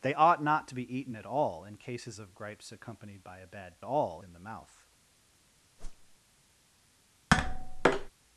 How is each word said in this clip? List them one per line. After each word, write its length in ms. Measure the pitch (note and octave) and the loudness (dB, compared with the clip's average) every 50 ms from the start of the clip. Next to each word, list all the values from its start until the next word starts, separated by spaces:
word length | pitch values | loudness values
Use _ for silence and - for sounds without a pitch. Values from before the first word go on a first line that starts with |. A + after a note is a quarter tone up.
They 140 | - D3 C#3+ | 0 0 6
ought 260 | C#3+ D#3 E3+ E3+ D3 | 8 8 8 8 6
not 260 | D3+ D3 D3+ D3+ - | 6 4 4 4 2
to 80 | - C3 | -4 -8
be 200 | B2+ B2 A2+ B2+ | -8 -6 -4 -4
eaten 200 | C3 C3 B2+ A#2 | -4 -4 -6 -8
at 120 | G#2+ G2 | -10 -8
all 360 | G2+ A#2 D3 D3+ A2 F2 D#2 F2+ | -2 0 2 2 2 0 -4 -10
in 140 | G2+ G#2+ | -14 -14
cases 400 | - - - A#2+ A#2 - B2 G#2+ | -12 -10 -8 -8 -8 -8 -10 -12
of 160 | G#2 G#2+ F#2+ G#2 | -12 -14 -16 -14
gripes 380 | - G#2+ G#2 G#2+ - - - | -12 -12 -12 -12 -12 -16 -18
accompanied 520 | A2+ - - - A2 - - G#2 G2+ G2 - | -16 -14 -14 -14 -14 -12 -14 -16 -16 -16 -16
by 140 | F#2 F#2 | -16 -16
a 100 | F#2+ F#2+ | -16 -16
bad 360 | F2 G#2 G2+ F#2 F2+ E2+ _ - | -16 -14 -14 -14 -14 -16 _ -8
all 360 | G#2 C3 D3+ C3 G2 E2 E2 | -2 0 2 0 0 -2 -10
in 100 | F#2+ F2+ | -14 -16
the 60 | F2 E2+ | -18 -16
mouth. 480 | F2+ G#2+ A2 F2+ - - - - - _ _ _ _ _ _ _ _ _ _ _ _ _ _ _ _ _ _ - - - - - - - - _ _ _ _ _ _ _ _ _ _ _ _ _ _ _ _ _ _ _ _ _ _ _ - - - - - - - - - - - - - - - - _ _ _ _ _ | -12 -12 -12 -12 -14 -18 -20 -20 -20 _ _ _ _ _ _ _ _ _ _ _ _ _ _ _ _ _ _ -8 -8 -8 -8 -8 -20 -20 -20 _ _ _ _ _ _ _ _ _ _ _ _ _ _ _ _ _ _ _ _ _ _ _ 4 4 4 0 -2 -2 -2 -4 -4 4 4 4 4 4 -2 -6 _ _ _ _ _